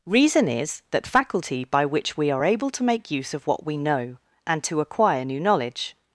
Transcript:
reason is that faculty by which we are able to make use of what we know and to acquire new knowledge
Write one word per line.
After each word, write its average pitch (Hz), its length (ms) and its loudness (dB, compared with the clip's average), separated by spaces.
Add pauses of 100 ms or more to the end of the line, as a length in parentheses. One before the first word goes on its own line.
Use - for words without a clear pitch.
reason 254 400 4
is 123 420 -4
that - 160 -2
faculty 160 580 -2
by 143 220 2
which 143 320 -2
we 147 140 0
are 135 120 0
able 220 280 0
to - 120 -6
make 240 280 -2
use 139 240 -6
of 147 120 -6
what - 200 -2
we 151 100 -4
know 135 400 -2 (300)
and 160 180 -2
to 151 160 0
acquire 151 460 2
new 131 140 -4
knowledge 160 540 0 (200)